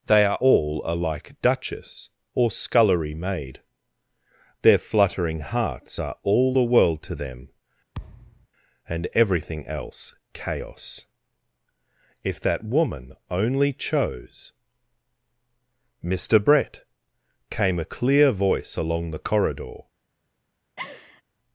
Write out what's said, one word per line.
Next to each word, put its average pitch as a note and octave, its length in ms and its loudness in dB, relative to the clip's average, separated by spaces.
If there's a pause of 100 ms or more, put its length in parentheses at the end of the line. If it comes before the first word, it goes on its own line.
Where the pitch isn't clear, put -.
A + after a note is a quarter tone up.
They G#2+ 180 6
are G2+ 140 0
all D#2+ 460 4
alike E2 560 -2
duchess - 680 -4 (240)
or A#2+ 180 2
scullery F#2 640 2
maid. D#2+ 480 -6 (1000)
Their G#2+ 160 6
fluttering F#2 640 0
hearts D#2+ 640 -4
are D2 240 -6
all B2+ 320 2
the B2+ 100 4
world G#2 400 4
to - 120 -6
them, C2 340 -10 (1400)
and E2+ 260 -4
everything E2+ 520 0
else C2 480 -8 (200)
chaos. - 720 -8 (1160)
If F#2 180 -4
that F2 220 -2
woman G#2+ 500 -2 (160)
only C3 440 0
chose" C#2+ 800 -4 (1500)
"Mister F#2 380 0
Brett!" C#3+ 440 0 (680)
came F#2+ 260 0
a E2 140 -4
clear C#3 400 2
voice F#2+ 440 0
along E2 360 -2
the D#2 80 -8
corridor. D2 640 -2 (1700)